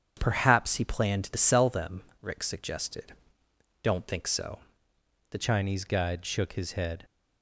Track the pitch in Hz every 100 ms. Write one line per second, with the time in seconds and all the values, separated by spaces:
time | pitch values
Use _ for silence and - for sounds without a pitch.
0 | _ - 120 - 135 120 - - 120 -
1 | 104 101 98 98 - 123 127 95 82 90
2 | - _ 101 - - - - 78 - -
3 | - - _ _ _ _ _ _ 113 92
4 | - 90 - - - - - _ _ _
5 | _ _ _ 107 - 107 98 98 92 98
6 | 87 87 - - 95 - 90 - 85 85
7 | - _ _ _